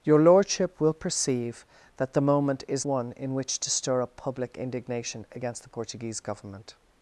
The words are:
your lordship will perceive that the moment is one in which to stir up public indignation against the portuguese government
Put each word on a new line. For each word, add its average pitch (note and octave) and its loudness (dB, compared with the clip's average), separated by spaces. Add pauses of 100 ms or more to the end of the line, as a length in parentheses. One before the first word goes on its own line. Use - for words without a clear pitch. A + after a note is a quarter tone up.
your D3+ 6
lordship F3+ 6
will D#3 2
perceive - -4 (340)
that - -4
the D3 2
moment C#3+ 2
is C#3 -4
one B2+ -2
in C3 -8
which - -4
to - -6
stir B2+ 0
up - -6
public B2+ -6
indignation A#2+ -6
against B2 -8
the - -20
portuguese A2+ -8
government G2+ -12 (260)